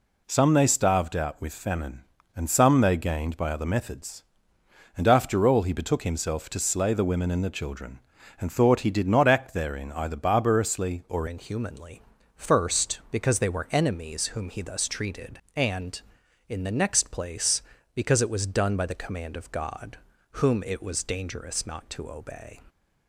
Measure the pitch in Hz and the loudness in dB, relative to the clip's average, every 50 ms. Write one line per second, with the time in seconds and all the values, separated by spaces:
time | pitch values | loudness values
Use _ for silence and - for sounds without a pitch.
0 | _ _ _ _ _ - - - 135 151 156 143 139 131 - - - 95 95 92 | _ _ _ _ _ -2 2 4 6 6 8 6 6 6 4 4 4 4 4 4
1 | 85 82 - 85 78 73 - _ - 76 - - - 104 90 82 76 69 64 65 | 2 0 -2 -2 -2 -2 -4 _ -10 -10 -10 -6 -4 -2 -2 -2 -4 -6 -10 -14
2 | _ _ _ _ _ _ _ 92 85 - - - 127 131 143 139 110 95 90 85 | _ _ _ _ _ _ _ -6 -4 0 4 6 8 8 8 8 6 6 4 4
3 | - 87 80 76 76 82 82 - 85 76 76 76 78 82 98 123 - - 71 65 | 2 -2 -2 0 -2 -4 -4 -2 -4 -4 -2 -2 -2 -2 -2 -2 -2 -4 -12 -12
4 | - - - - _ _ _ _ _ _ _ _ _ _ _ _ - _ _ - | -12 -16 -16 -16 _ _ _ _ _ _ _ _ _ _ _ _ -20 _ _ 2
5 | 90 110 151 131 - - - 95 98 123 139 117 87 92 85 71 82 - 147 - | 6 6 6 6 6 2 2 4 4 6 4 4 2 0 -2 -2 0 -2 -2 0
6 | - 92 82 80 - 82 80 78 - - - 98 - - - 90 92 104 113 101 | 0 -2 -2 -2 -2 -2 -4 -4 -6 -8 -6 -4 -2 -2 0 0 0 2 2 2
7 | 98 90 90 87 90 90 87 90 95 92 - - - 71 69 65 67 62 64 64 | 2 2 2 0 0 0 0 0 -2 -2 -4 -6 -8 -8 -8 -10 -12 -14 -16 -18
8 | _ _ _ _ - - - - 92 85 - - 120 120 127 - - 107 98 104 | _ _ _ _ -20 -20 -12 -8 -8 -6 2 4 6 6 6 4 2 0 0 0
9 | 95 92 104 135 143 127 131 127 - - - 95 78 73 71 69 69 71 71 78 | 2 4 4 6 6 6 4 4 2 -6 -4 -4 -4 -4 -4 -8 -10 -8 -6 -6
10 | 80 80 80 71 - 92 101 117 107 117 110 110 107 - - - 95 92 90 87 | -4 -4 -6 -2 0 2 2 4 4 4 2 2 2 0 -2 -2 -2 -4 -4 -6
11 | - _ 90 85 82 85 85 87 - - 104 113 117 90 80 78 85 85 82 - | -8 _ -4 -4 -4 -4 -8 -10 -10 -8 -8 -6 -6 -8 -10 -14 -18 -18 -20 -20
12 | - _ _ _ _ _ _ _ - - 160 110 85 82 - - - - - - | -20 _ _ _ _ _ _ _ 0 2 2 2 2 0 0 -2 -2 -2 -6 -10
13 | - - - 110 - 131 120 - 107 95 85 85 85 _ - 143 165 139 95 82 | -8 -6 -6 -2 0 0 0 2 0 -2 -2 -4 -6 _ 0 0 2 0 -2 -4
14 | 82 78 76 80 - - - 113 98 92 - 104 92 - 92 101 - - - - | -8 -10 -8 -8 -8 -6 -6 -8 -8 -8 -8 -10 -10 -8 -6 -6 -6 -6 -4 -6
15 | 107 101 90 - - - - - _ _ _ 151 135 110 92 92 90 90 - - | -6 -6 -6 -10 -14 -16 -16 -20 _ _ _ -2 -2 0 -2 -4 -8 -8 -12 -14
16 | - - _ _ _ _ _ _ _ _ 113 95 92 95 104 135 190 202 - - | -16 -20 _ _ _ _ _ _ _ _ -6 -4 -4 -2 0 0 -2 0 0 -2
17 | - - - - 87 87 82 82 - - - - - - - _ _ _ _ 127 | -2 -2 -6 -8 -8 -8 -6 -4 -2 -2 -2 -2 -6 -14 -20 _ _ _ _ -6
18 | 120 - 139 113 120 110 110 98 98 98 95 110 101 101 101 92 92 87 92 - | 2 2 4 4 4 0 0 -4 -4 -2 0 0 0 2 0 0 -2 -4 -6 -10
19 | - - 95 87 85 80 78 82 - - - 82 78 76 - - - 110 - - | -8 -8 -8 -8 -8 -10 -12 -12 -14 -8 -6 -6 -6 -6 -8 -10 -14 -16 -18 -20
20 | _ _ _ _ _ _ - - 147 135 123 104 95 95 95 - - 95 87 - | _ _ _ _ _ _ -4 0 2 2 2 0 -2 -4 -6 -6 -6 -6 -6 -6
21 | - - 92 92 95 90 - 87 85 85 - - - - 80 80 - _ - - | -4 -4 -6 -6 -6 -8 -8 -10 -10 -8 -8 -8 -6 -6 -10 -12 -12 _ -12 -12
22 | 78 - - 76 78 - - - 80 78 - - - - _ _ _ _ _ _ | -10 -10 -12 -12 -14 -14 -14 -14 -16 -18 -20 -20 -20 -20 _ _ _ _ _ _
23 | _ | _